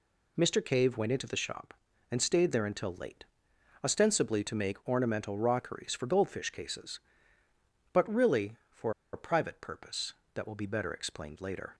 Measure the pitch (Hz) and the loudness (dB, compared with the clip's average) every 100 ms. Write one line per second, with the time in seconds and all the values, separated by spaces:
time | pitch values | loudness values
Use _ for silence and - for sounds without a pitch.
0 | _ _ _ - 170 220 - 131 127 117 | _ _ _ 0 2 2 2 4 4 2
1 | 110 131 - - - - - - _ _ | 0 0 -2 -6 -6 -8 -12 -20 _ _
2 | _ 123 - 175 175 123 104 101 101 87 | _ -2 4 4 4 2 0 -2 -4 -4
3 | 64 - - _ _ _ _ - 139 - | -10 -12 -20 _ _ _ _ -4 -2 4
4 | 214 208 139 107 104 110 98 101 - 127 | 4 4 2 2 0 0 -2 -2 0 2
5 | 123 107 104 101 117 123 - - - - | 2 0 -2 0 2 2 -2 -10 -8 -6
6 | 127 185 185 95 - - 90 - - - | 2 2 2 -2 -8 -8 -10 -10 -10 -14
7 | _ _ _ _ _ _ _ _ _ 180 | _ _ _ _ _ _ _ _ _ 2
8 | 175 214 247 127 101 113 _ _ 120 104 | 2 2 4 4 0 -8 _ _ -4 -4
9 | _ - - 165 107 - - 80 - - | _ -16 0 0 0 -8 -12 -12 -10 -8
10 | - - _ - 101 104 101 107 92 - | -8 -12 _ -8 -8 -6 -4 -2 -4 -6
11 | - - 76 78 95 92 - | -8 -8 -12 -8 -8 -6 -8